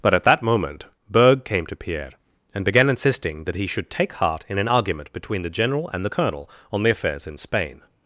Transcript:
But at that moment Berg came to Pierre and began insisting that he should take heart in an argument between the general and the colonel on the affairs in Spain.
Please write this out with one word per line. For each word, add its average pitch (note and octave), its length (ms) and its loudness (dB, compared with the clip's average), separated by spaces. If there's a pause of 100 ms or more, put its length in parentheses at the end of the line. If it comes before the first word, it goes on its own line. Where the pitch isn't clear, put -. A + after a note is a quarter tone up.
But G2+ 120 4
at F2+ 100 2
that C#3 180 6
moment G2+ 440 -2 (240)
Berg B2+ 340 6
came F2+ 240 -2
to - 80 -10
Pierre D2 360 -8 (420)
and G2 120 -6
began B2 240 4
insisting D#2+ 560 -2
that E2+ 100 -4
he F#2+ 120 -4
should F2+ 220 -6
take - 240 -4
heart D#2+ 360 -2
in G2 80 -4
an G2+ 100 0
argument G2 460 0
between G2 300 -6
the E2+ 80 -4
general C3+ 400 -2
and F#2 140 -4
the G#2 60 -2
colonel F#2 420 -2 (220)
on G#2 120 -2
the A2+ 80 4
affairs D#2 360 -2
in D2 100 -10
Spain. E2 440 -4 (240)